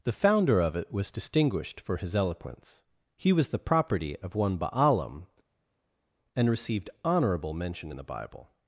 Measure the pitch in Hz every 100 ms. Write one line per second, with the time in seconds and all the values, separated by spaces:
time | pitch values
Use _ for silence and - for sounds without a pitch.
0 | - - 202 214 170 101 85 82 - 101
1 | 98 - - 156 147 92 - - - 90
2 | 87 101 92 82 67 58 - - _ _
3 | _ _ 190 175 139 - - 165 - 92
4 | 76 73 92 104 101 90 82 123 147 110
5 | 60 71 90 _ _ _ _ _ _ _
6 | _ _ _ - 117 117 - 107 - _
7 | 160 180 120 87 78 80 87 87 78 69
8 | 69 60 53 - 65 _